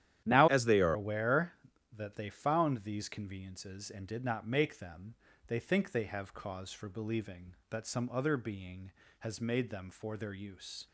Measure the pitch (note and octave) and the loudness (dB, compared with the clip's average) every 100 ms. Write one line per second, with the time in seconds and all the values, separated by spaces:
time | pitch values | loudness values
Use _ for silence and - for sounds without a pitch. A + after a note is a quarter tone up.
0 | _ _ A2 B2+ D#3 C3+ A#2 G#2 F2 G#2 | _ _ 6 8 10 8 8 8 8 4
1 | G2+ G#2+ A2+ C#3 F3 - - _ _ G#2+ | 0 0 2 2 2 -8 -20 _ _ -10
2 | G#2 - G#2 - D3 D#3+ D#3+ B2 G#2 G#2 | -10 -6 -8 -2 0 4 2 0 -4 -6
3 | G2+ - G2 F#2+ F#2+ F#2 G2 F#2+ G2+ G#2 | -6 -8 -8 -10 -12 -12 -12 -12 -12 -10
4 | F#2+ A2 B2+ A2 G2+ C#3 D3+ - F2+ E2 | -8 -4 -2 -4 0 2 2 -2 -14 -12
5 | G2+ - _ _ - A#2 - F#3+ G3 A#2+ | -14 -16 _ _ -4 -4 2 0 2 -2
6 | G2+ G2+ G2 - G2+ F#2 F#2+ - G#2 F#2+ | -2 -6 -8 -10 -8 -8 -10 -12 -10 -8
7 | G#2+ A2+ G#2 F2 F2+ F2 _ A2+ - B2 | -2 -2 -4 -12 -16 -20 _ -8 -4 -4
8 | A#2+ A#2+ D3 C#3+ A2+ G2 F#2 F#2 F#2 _ | -2 -2 0 0 -2 -8 -10 -12 -14 _
9 | - _ A2+ G#2 A#2 B2 A#2 G2+ F#2 - | -20 _ -8 -4 0 0 -2 -6 -10 -10
10 | G#2+ G#2+ G#2+ G2 G2+ F#2 - - - | -8 -6 -8 -8 -12 -12 -14 -14 -14